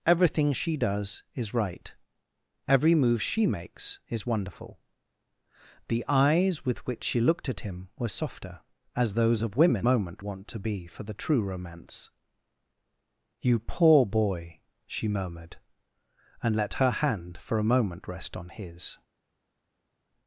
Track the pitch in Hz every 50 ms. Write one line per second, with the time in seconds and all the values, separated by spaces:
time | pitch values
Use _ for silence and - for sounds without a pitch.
0 | _ - 175 165 180 170 - 160 147 147 139 - - 165 160 139 127 101 101 104
1 | 104 101 - - _ _ _ 131 117 101 113 120 104 92 87 - _ - - _
2 | _ _ _ _ _ _ _ _ _ _ _ _ _ - 139 131 143 165 170 156
3 | 131 120 120 110 - - - 220 226 165 104 85 87 - _ - - - - -
4 | _ _ 117 110 - 120 117 107 98 92 - - 98 90 - _ _ _ _ _
5 | _ _ _ _ _ _ _ _ _ _ _ _ - - - - _ - 117 117
6 | 107 - 143 135 139 143 156 175 190 190 175 - - 127 117 - - - 123 -
7 | - - - 120 117 135 170 - - - 120 - - 101 90 90 92 - _ -
8 | 123 110 - - 156 - - - - 90 90 - _ _ _ _ _ _ _ 127
9 | 123 110 98 113 117 113 120 113 113 107 98 123 160 175 127 98 95 120 131 117
10 | 98 87 85 - 101 104 98 95 98 - - 110 95 113 104 95 87 82 - -
11 | - 98 104 - - - 156 123 101 95 92 90 90 87 85 85 - - - -
12 | - - _ _ _ _ _ _ _ _ _ _ _ _ _ _ _ _ _ _
13 | _ _ _ _ _ _ _ _ - 123 120 110 _ - - - 170 160 160 143
14 | 127 101 98 110 110 101 92 85 85 82 - _ _ _ _ _ _ _ - -
15 | 110 104 104 101 95 90 85 82 82 85 - - _ _ _ _ _ _ _ _
16 | _ _ _ _ _ _ _ - - 117 107 110 104 104 - - 131 127 117 -
17 | - 143 113 95 85 87 90 - - - 113 110 107 110 123 127 113 95 87 85
18 | - - 90 92 - - - - 87 87 - - 101 87 87 87 - - - _
19 | _ _ _ _ _ _ _ _ _ _ _ _ _ _ _ _ _ _ _ _
20 | _ _ _ _ _